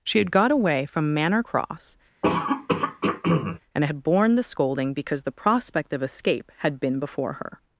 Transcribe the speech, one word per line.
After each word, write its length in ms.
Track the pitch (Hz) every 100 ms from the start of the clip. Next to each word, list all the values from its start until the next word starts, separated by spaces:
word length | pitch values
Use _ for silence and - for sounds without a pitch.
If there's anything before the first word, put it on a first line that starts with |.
She 160 | - 220
had 120 | 190
got 200 | 190 233
away 340 | 294 196 139
from 280 | 143 170 151
Manor 300 | 151 156 214
Cross, 560 | 233 - - 165 - - _ _ - - - 277 - - - - 202 - 175 165 - 85 _
and 100 | 143
had 180 | 147 147
borne 320 | 156 185 220
the 80 | 240
scolding 500 | 247 - 135 139 135
because 300 | 139 - 143
the 100 | 139
prospect 600 | - 208 240 - 160 -
of 100 | 139
escape 480 | 131 - 202 127 - -
had 220 | 156 135
been 180 | 135 135
before 360 | 143 - 131
her. 260 | 135 - - _